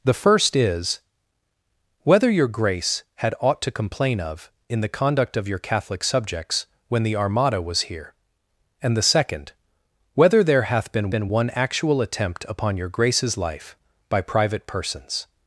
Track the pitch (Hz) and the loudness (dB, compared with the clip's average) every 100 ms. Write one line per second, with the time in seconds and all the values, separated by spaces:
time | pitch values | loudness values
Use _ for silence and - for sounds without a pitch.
0 | 131 120 202 208 - 139 110 85 90 - | 2 2 4 4 4 2 2 0 -4 -8
1 | _ _ _ _ _ _ _ _ _ _ | _ _ _ _ _ _ _ _ _ _
2 | - 196 247 196 131 110 107 90 - - | 4 4 6 2 0 0 0 0 -4 -6
3 | _ - 113 - 123 147 - - 107 - | _ -4 -4 0 0 0 -4 -4 -6 -2
4 | 135 110 80 78 - _ _ 117 104 - | -2 -2 -4 -10 -16 _ _ -4 -4 -2
5 | 139 143 123 117 101 95 - 110 - 95 | 0 2 0 -2 -4 -6 -2 -2 -2 -6
6 | - 131 107 85 - - - _ _ 120 | -2 -2 -2 -8 -6 -8 -8 _ _ 0
7 | 110 104 101 110 139 104 85 85 - 82 | 0 0 0 0 0 -2 -4 -6 -6 -10
8 | - _ _ _ _ _ _ _ 127 113 | -14 _ _ _ _ _ _ _ -2 0
9 | - 165 139 78 73 _ _ _ _ _ | 2 2 0 -8 -12 _ _ _ _ _
10 | _ - 175 226 170 135 110 120 - 113 | _ 4 6 6 6 4 2 -2 0 -2
11 | 101 107 101 110 120 123 127 - 160 139 | -2 -2 0 0 0 -2 -4 -2 0 0
12 | 110 - 98 87 - 107 107 95 90 104 | 0 -2 -4 -4 -12 -4 -4 -2 -4 0
13 | 120 120 123 101 85 76 - - _ _ | 2 2 -2 -4 -4 -6 -16 -20 _ _
14 | _ 104 - 110 107 101 - 95 - 73 | _ -2 0 0 2 -2 -6 -8 -6 -10
15 | 67 - - _ | -10 -10 -10 _